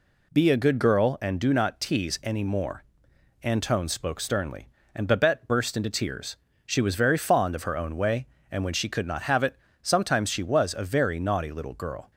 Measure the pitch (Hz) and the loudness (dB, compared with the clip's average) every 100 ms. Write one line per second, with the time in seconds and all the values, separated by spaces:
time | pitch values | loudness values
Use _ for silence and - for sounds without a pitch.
0 | _ _ _ 147 165 131 143 131 117 104 | _ _ _ 2 4 4 4 4 4 6
1 | 113 139 98 95 127 131 110 - - 123 | 4 2 -2 0 2 2 0 -4 -2 -2
2 | 85 - 113 110 98 101 82 - _ _ | -2 -4 -4 -2 -2 -2 -2 -8 _ _
3 | _ _ _ _ 120 113 - 110 85 - | _ _ _ _ -2 -2 0 0 0 -4
4 | 87 78 - 110 82 52 - _ _ - | -6 -6 -2 -2 -2 -10 -16 _ _ -6
5 | 101 107 156 151 - 120 120 110 107 - | 2 4 4 2 0 0 0 -4 -4 -4
6 | 92 64 - - _ _ - - 104 92 | -4 -6 -12 -14 _ _ -4 0 0 2
7 | 120 156 - 160 92 85 - 78 82 80 | 2 2 2 2 2 -2 -4 -4 -6 -2
8 | 104 117 131 _ _ 101 92 85 107 - | 0 0 -6 _ _ -4 -2 -4 -4 -4
9 | 87 80 - 131 131 _ _ _ - 180 | -4 -4 0 0 0 _ _ _ 0 0
10 | 202 120 104 - 87 147 98 - 92 135 | 2 0 0 -4 0 0 0 -4 -2 0
11 | 117 82 95 98 78 76 71 60 87 67 | 0 0 0 0 -2 -8 -10 -8 -8 -8
12 | - | -14